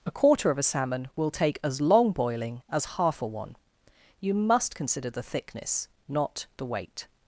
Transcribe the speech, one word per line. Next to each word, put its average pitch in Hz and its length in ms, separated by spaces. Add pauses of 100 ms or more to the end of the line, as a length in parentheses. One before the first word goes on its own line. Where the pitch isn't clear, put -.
A - 80
quarter 277 380
of 139 80
a 139 60
salmon 127 520
will 156 140
take 151 340
as 135 160
long 208 320
boiling 120 600
as - 260
half 165 240
a 117 60
one. 107 280 (640)
You 196 140
must 220 420
consider 127 380
the 117 120
thickness, - 680 (180)
not 143 400 (100)
the 135 80
weight. 107 440 (180)